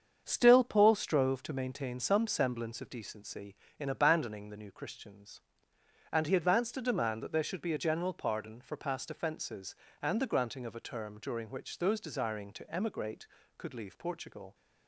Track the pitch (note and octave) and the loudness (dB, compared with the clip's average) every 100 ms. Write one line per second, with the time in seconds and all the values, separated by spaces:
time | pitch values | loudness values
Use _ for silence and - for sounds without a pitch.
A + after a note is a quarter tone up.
0 | _ _ - - A#3+ B3+ A#3+ G#3+ G#3+ G#3+ | _ _ -8 6 10 10 8 8 8 8
1 | - D3+ C3 C3 - C3 C3 C3 C3 B2 | 2 2 4 0 -4 -4 -4 -4 -6 -4
2 | - G3+ A3+ - B2+ A#2 A2+ - B2 B2 | 2 2 2 0 0 0 -6 -8 -10 -8
3 | G2+ G#2 G2+ G#2 G2+ - _ _ C#3 C3+ | -10 -14 -12 -12 -12 -16 _ _ -4 2
4 | D3 E3 A#2+ G#2 G#2 G#2 G#2 - B2 - | 4 4 0 -6 -10 -12 -12 -12 -14 -12
5 | G#2+ G2+ G#2 - _ _ _ _ _ _ | -18 -18 -20 -20 _ _ _ _ _ _
6 | _ D#3+ D3 F3+ E3 G#3 A#3 C4+ A#3+ G3 | _ -2 2 2 4 2 0 -4 -2 0
7 | A#2 A2 A#2 D#3 D3 F3+ F3 D3+ D#3+ E3 | 0 -2 -2 -2 -2 -4 -2 0 0 0
8 | F3+ F3 B2+ G#2+ G#2 A2+ - D3+ D3 C3 | -2 -2 -2 -2 -4 -14 -10 -6 -4 -4
9 | - - E3 D#3 - G#2 F#2+ - - _ | -6 -4 -4 -4 -8 -8 -10 -16 -20 _
10 | D3 G#3 A#3+ D3 B2 C3+ A#2+ A2+ - A#2+ | -2 -2 0 0 0 -4 -8 -8 -8 -8
11 | G#2+ G#2 C#3 A#2 A2 B2+ - - F3+ G#3+ | -8 -8 -6 -6 -6 -10 -10 -2 0 0
12 | D3+ C3 A#2 G#2+ G2+ - - E3+ G#3+ - | -4 -4 -2 -4 -8 -12 -8 -4 -4 -4
13 | A2 - - - _ - A2+ A#2+ G2+ - | -6 -6 -16 -20 _ -12 -10 -8 -10 -8
14 | F3 F3+ A2+ G#2 G2 _ _ _ | -8 -8 -12 -14 -16 _ _ _